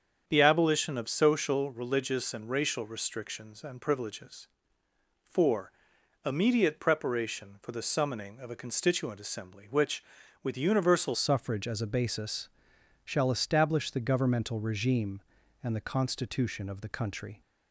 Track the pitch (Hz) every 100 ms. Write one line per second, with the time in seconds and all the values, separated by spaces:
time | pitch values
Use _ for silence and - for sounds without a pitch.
0 | _ _ _ 147 143 156 165 151 - 131
1 | 113 - 151 151 - 139 139 117 123 135
2 | 131 131 - 117 110 131 147 - 107 110
3 | - 113 107 - 110 110 147 127 - 135
4 | 110 - - - - _ _ _ _ _
5 | _ _ _ - 156 110 92 _ _ _
6 | _ _ 143 139 220 240 175 - - 156
7 | 139 120 113 - 98 101 - 117 - -
8 | 147 117 101 113 123 117 127 - 175 175
9 | 139 101 101 - 92 98 104 139 147 -
10 | - - - _ 135 123 156 220 175 175
11 | - 120 - 135 - 107 120 107 107 123
12 | 120 - 107 - - _ _ _ _ _
13 | - 151 131 123 - 156 156 156 - 131
14 | 113 131 127 123 110 113 110 104 120 123
15 | 101 98 _ _ _ _ 123 110 - 135
16 | 131 - 123 - 120 - 101 98 107 -
17 | 110 - 104 104 _ _ _